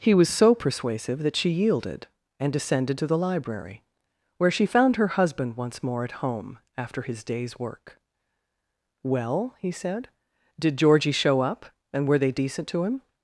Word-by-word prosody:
He 215 -3 +6
was 175 -3 +7
so 225 +7 +7
persuasive 125 - -3
that 150 - 0
she 180 - +2
yielded, 185 - -1 0.3
and 140 +1 -1
descended 140 -2 0
to 155 - -2
the 160 +1 +1
library, 115 - -5 0.5
where 180 0 +4
she 210 - +2
found 245 +5 +5
her 215 -2 +3
husband 140 -11 -1
once 125 +1 -8
more 120 -2 -3
at 125 - -10
home 125 0 -5 0.2
after 125 +1 -6
his 115 -3 -8
day's 120 +1 -7
work. 120 -3 -11 1.1
"Well?" 130 - -2
he 185 - -5
said. 190 +7 -6 0.5
"Did 155 -4 0
Georgie 150 -1 +6
show 135 -2 +3
up, 130 - -4 0.3
and 140 0 -1
were 145 0 +5
they 135 -2 +1
decent 135 +5 -4
to 175 0 -2
him?" 255 +7 -3
140 Hz, 170 wpm, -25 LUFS, 125-180 Hz, 1.1 s, was